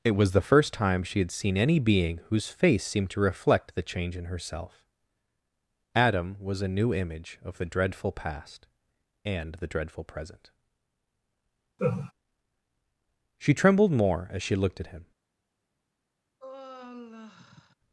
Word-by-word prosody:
It 115 - +4
was 100 -2 +3
the 100 +1 +4
first 150 +2 +5
time 95 -4 0
she 90 +3 -3
had 90 -2 -1
seen 95 -1 -2
any 160 +12 +4
being 95 - +2
whose 110 -2 -1
face 170 - +3
seemed 100 -3 -2
to - - -6
reflect 100 -2 +2
the - - -3
change 90 0 -6
in 90 - -10
herself: 85 -1 -10 1.1
Adam 100 -6 +2
was 100 0 -5
a - - -1
new 100 +6 0
image 85 -4 -6
of 90 0 -13
the 90 - -4
dreadful 95 +2 -2
past - - -11 0.6
and 85 -6 -6
the - - -9
dreadful - - -7
present. - - -15 2.9
She 145 - +3
trembled 195 +2 +6
more 95 - +1
as 95 -2 -7
she 105 - -1
looked 95 -1 -2
at - - -9
him. 80 - -18
95 Hz, 135 wpm, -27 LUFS, 90-110 Hz, 2.9 s, trembled